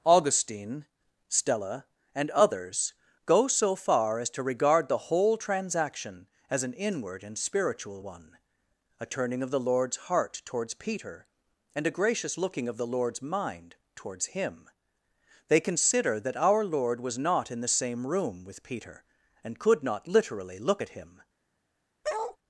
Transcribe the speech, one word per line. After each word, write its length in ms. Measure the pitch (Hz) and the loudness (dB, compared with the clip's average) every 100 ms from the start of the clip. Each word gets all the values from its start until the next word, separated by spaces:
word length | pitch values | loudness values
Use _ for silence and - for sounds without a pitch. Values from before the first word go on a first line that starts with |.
Augustine, 840 | 165 175 143 131 - 104 101 143 147 _ _ _ _ | 10 8 8 2 0 -6 -8 -10 -12 _ _ _ _
Stella, 560 | - - 113 95 117 _ _ _ | 0 2 0 -2 -8 _ _ _
and 160 | 135 147 | -4 -2
others, 640 | - 208 95 90 - - _ _ _ - | 6 6 4 -6 -4 -4 _ _ _ 4
go 200 | 180 262 | 6 6
so 280 | - 202 | 2 2
far 440 | 190 - 143 110 113 | 0 2 4 4 0
as 120 | 120 | -4
to 100 | - | -4
regard 480 | 131 120 143 160 139 | -4 2 4 4 4
the 160 | 120 | -2
whole 320 | - 170 208 220 | 2 2 4 2
transaction 880 | - 190 185 170 147 - 110 90 - _ _ | -2 -2 0 -2 -2 -4 -12 -12 -20 _ _
as 140 | 139 | -4
an 100 | 127 | -4
inward 500 | 123 208 175 98 95 | -4 -4 -2 -6 -8
and 140 | 104 107 | -10 -6
spiritual 640 | - 196 170 113 107 98 | -2 0 0 -2 -10 -10
one, 380 | 98 85 80 _ _ _ _ _ _ _ | -12 -14 -20 _ _ _ _ _ _ _
a 80 | 117 | -8
turning 360 | 135 123 127 | -4 -2 -2
of 80 | 131 | -2
the 100 | 139 | 0
Lord's 380 | 123 127 127 - | 2 2 0 -4
heart 440 | - 180 113 - - | 0 0 0 -8 -6
towards 280 | 123 117 | -6 -6
Peter, 540 | - - 214 107 87 _ _ _ _ _ 147 | -8 -6 -6 -8 -16 _ _ _ _ _ -4
and 100 | 156 | -4
a 60 | |
gracious 460 | 160 208 233 156 - | 0 0 0 -6 -4
looking 300 | 180 156 120 | -4 -2 -6
of 100 | 113 | -4
the 100 | 120 | -4
Lord's 340 | 123 120 - | -2 -2 -4
mind 540 | 135 190 165 87 85 - _ | -6 -4 -6 -8 -18 -20 _
towards 340 | - 107 92 - | -14 -12 -8 -8
him. 420 | 190 160 85 - _ _ _ _ _ _ _ _ | -4 -6 -8 -20 _ _ _ _ _ _ _ _
They 100 | 160 | 4
consider 580 | 175 170 - 247 175 107 | 4 0 2 2 0 -2
that 180 | 123 127 | -4 2
our 280 | 170 214 | 4 4
Lord 380 | 208 151 120 120 | 2 0 0 -2
was 160 | 123 117 | -4 -2
not 340 | 156 175 120 | 0 0 -2
in 80 | 117 | -6
the 80 | 120 | -2
same 400 | - 123 120 127 | -2 -2 -4 -2
room 380 | 185 156 90 92 | -2 -2 -6 -14
with 180 | - | -18
Peter, 400 | - 117 92 - _ _ _ _ | -10 -10 -10 -20 _ _ _ _
and 160 | 113 117 | -12 0
could 240 | 214 226 | 4 4
not 240 | 135 104 - | 2 -4 2
literally 520 | 208 - 107 92 92 | 2 2 -8 -10 -4
look 220 | 127 202 | -2 -2
at 100 | 104 | -4
him. 340 | - 85 90 _ _ _ _ _ _ _ _ 605 427 466 - | -10 -16 -20 _ _ _ _ _ _ _ _ -6 -4 -8 -10